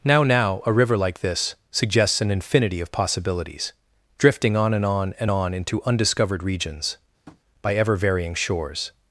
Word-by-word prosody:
Now 145 +1 +6
now 120 -8 +2
a 115 - +2
river 120 0 +4
like 95 -3 -2
this - - -1 0.2
suggests 105 -1 +3
an 105 -2 0
infinity 95 - +1
of 85 - -8
possibilities, 90 -2 -3 0.5
drifting 125 -6 +4
on 110 +1 +2
and 105 -1 0
on 100 -1 -1
and 110 -2 0
on 95 -2 -1
into 90 +4 -4
undiscovered 110 -6 +1
regions, 85 -5 -4 0.7
by 100 -1 0
ever 110 0 +2
varying 90 -3 -1
shores. - - -3
100 Hz, 160 wpm, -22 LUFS, 90-110 Hz, 0.7 s, Now